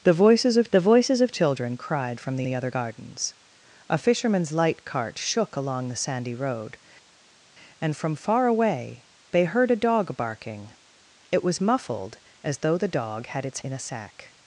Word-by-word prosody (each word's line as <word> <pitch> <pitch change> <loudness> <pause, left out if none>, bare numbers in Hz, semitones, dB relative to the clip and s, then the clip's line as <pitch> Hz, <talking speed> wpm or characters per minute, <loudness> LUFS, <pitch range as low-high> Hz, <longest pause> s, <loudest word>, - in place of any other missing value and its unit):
The 180 - +7
voices 230 +6 +6
of 235 -2 +5
the 190 - +7
voices 245 +6 +6
of 250 - +4
children 135 - 0
cried 125 -4 -4
from 130 -1 -5
the 130 0 -3
the 130 0 -3
other 125 0 -3
gardens. 120 -3 -5 0.5
A 160 - +2
fisherman's 215 - +1
light 165 0 +1
cart - - -5
shook 220 -9 -1
along 130 -2 -4
the 125 - -8
sandy 125 -2 -4
road, 120 -5 -6 1.0
and 155 -2 -2
from 160 +1 -3
far 225 - +1
away 210 - 0 0.3
they 175 0 +4
heard 250 +7 +2
a 240 -4 +2
dog 225 -8 +2
barking; 110 -2 -8 0.6
it - - +3
was 180 +1 -1
muffled 220 - -1 0.2
as 145 -4 -4
though 155 +2 +1
the 200 +1 -2
dog 115 -6 -4
had 135 0 -5
its 135 - -7
in 135 - -7
a 135 - -7
sack. - - -11
155 Hz, 180 wpm, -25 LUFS, -, 1.0 s, The